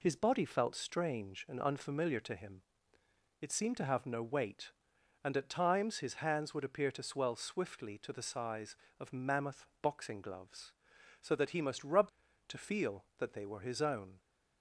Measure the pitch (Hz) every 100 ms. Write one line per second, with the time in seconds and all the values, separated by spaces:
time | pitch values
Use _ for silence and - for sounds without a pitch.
0 | 180 143 220 262 156 - 120 - - 170
1 | 170 120 98 95 - 127 139 139 - 143
2 | 170 120 - 101 107 92 _ _ _ _
3 | _ _ _ _ 147 - 214 247 143 127
4 | 135 117 117 143 107 - - _ _ _
5 | _ _ 139 139 139 165 175 190 220 -
6 | 131 - 156 151 151 151 139 - 139 139
7 | - 139 131 117 - - 175 - 110 104
8 | - 131 - 131 117 110 107 - - _
9 | 135 127 131 139 143 135 - _ 147 -
10 | - 107 98 92 92 - - _ _ -
11 | - - - 143 143 170 143 123 143 180
12 | 202 _ _ _ - - - 208 131 98
13 | - _ 117 110 101 104 117 120 151 120
14 | 95 92 _ _ _ _